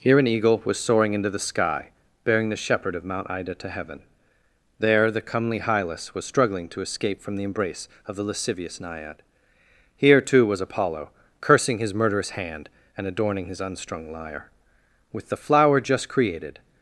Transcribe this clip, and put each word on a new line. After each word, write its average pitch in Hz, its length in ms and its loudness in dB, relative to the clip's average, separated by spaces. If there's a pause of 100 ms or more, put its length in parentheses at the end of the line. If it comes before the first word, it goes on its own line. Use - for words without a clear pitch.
Here, 131 160 6
an 139 80 4
eagle 113 400 4
was 104 140 -2
soaring 110 340 2
into 104 160 -2
the 98 100 -6
sky 80 500 -2 (340)
bearing 110 260 2
the 107 60 -4
shepherd 101 400 -2
of 85 100 -8
Mount 92 260 -6
Ida 92 260 -6
to - 120 -14
heaven; 78 320 -10 (800)
there, 110 320 4
the 107 80 -2
comely 113 400 -2
Hylas 98 540 -2
was 90 100 -6
struggling 98 460 0
to - 100 -10
escape 98 420 -6
from 104 140 -8
the 98 80 -6
embrace 98 460 -6 (160)
of 101 100 -10
the 104 80 -6
lascivious 92 560 -6
Naiad. 80 420 -12 (760)
Here, 139 240 8
too, 127 240 4
was 98 160 -2
Apollo, 85 480 -4 (320)
cursing 143 380 4
his 107 140 -4
murderous 101 360 0
hand 80 400 -10 (260)
and 98 120 -6
adorning 98 400 -2
his 90 120 -10
unstrung 87 500 -10
lyre 78 400 -12 (600)
with 110 160 -10
the - 80 -2
flower 147 460 4
just 127 280 -2
created. 82 520 -2 (220)